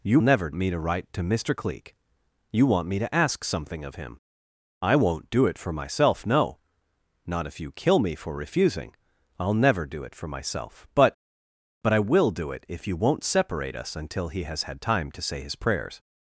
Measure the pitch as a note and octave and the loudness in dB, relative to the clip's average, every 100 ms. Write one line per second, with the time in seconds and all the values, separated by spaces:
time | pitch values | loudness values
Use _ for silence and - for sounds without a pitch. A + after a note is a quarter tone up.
0 | G2 C3 B2 C3 D#2+ D#2+ F#2 E2+ D#2+ F2+ | 4 4 6 4 2 0 0 0 -2 -2
1 | - - F2 A2+ - C#3+ G2+ B1+ - _ | -4 -4 0 0 0 -2 -4 -6 -14 _
2 | _ _ _ _ _ G#2+ C3+ F#2 E2+ G2 | _ _ _ _ _ 2 4 4 0 -2
3 | A2+ E3 D3+ - - E2+ D2 D#2+ C#2+ D#2+ | -2 0 0 -2 -4 -4 -4 -8 -8 -10
4 | C2 A#1 _ _ _ _ _ _ F#2 C#3+ | -12 -14 _ _ _ _ _ _ 2 4
5 | G2 D#2+ - A#2+ A2+ - - D#2 C#2 - | 4 0 0 2 2 2 -6 -6 -6 2
6 | D3 - G2+ C#3 A2 - _ _ _ _ | 2 2 0 2 0 -4 _ _ _ _
7 | _ _ - E2+ D2 - D2+ - E3 F#3 | _ _ -6 -4 -4 -8 -12 -4 2 2
8 | F#2+ D#2 E2 D2 D2 E3+ F#3 - A#1 _ | 2 -4 -8 -8 -4 2 2 0 -12 _
9 | _ _ _ - F2+ G#2+ C3+ G2 C#2+ D2+ | _ _ _ -6 0 4 4 2 -4 -8
10 | C2 - D#2+ C2+ - - A1 - - - | -12 -10 -10 -8 -8 -8 -10 -16 -4 4
11 | C3 _ _ _ _ _ _ _ A2 G#2+ | 4 _ _ _ _ _ _ _ 2 2
12 | G#2 F3+ C#3 F2 D2 C2 - E2+ - E2+ | 4 4 4 0 -6 -6 -8 -8 -4 0
13 | A2+ D3+ - F#3+ - D#2+ C2+ B1 - D#2+ | 2 0 0 0 0 -4 -4 -8 -10 -10
14 | D#2 G#2 E2+ F#2 D2 D#2 - C#2 - G#2+ | -6 -6 -4 -4 -6 -6 -8 -6 -2 0
15 | C#2+ - - C#2+ C#2 - A#2 F2+ G1+ - | -2 -8 -8 -8 -10 -4 -2 -2 -4 -14
16 | _ _ | _ _